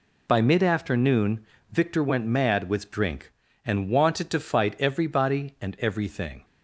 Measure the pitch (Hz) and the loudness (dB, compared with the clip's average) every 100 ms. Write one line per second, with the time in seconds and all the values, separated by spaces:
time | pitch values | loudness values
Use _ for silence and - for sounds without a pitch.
0 | _ _ - 117 117 175 185 165 - 123 | _ _ 0 2 4 4 4 0 0 0
1 | 131 123 104 110 - _ _ - 170 165 | 2 2 0 -2 -10 _ _ -2 0 -2
2 | 139 131 113 127 127 101 90 101 - - | 0 -2 0 0 2 0 0 -4 -4 -2
3 | 98 71 - _ _ _ 120 101 95 123 | -2 -2 -12 _ _ _ -4 -2 0 2
4 | 160 156 170 151 - 123 104 - 139 139 | 2 0 -4 -4 0 0 0 0 -2 0
5 | 160 143 135 139 139 _ 95 - 117 104 | -2 0 0 -2 -6 _ -10 -4 -4 -2
6 | 101 - 82 69 _ _ | -6 -6 -8 -10 _ _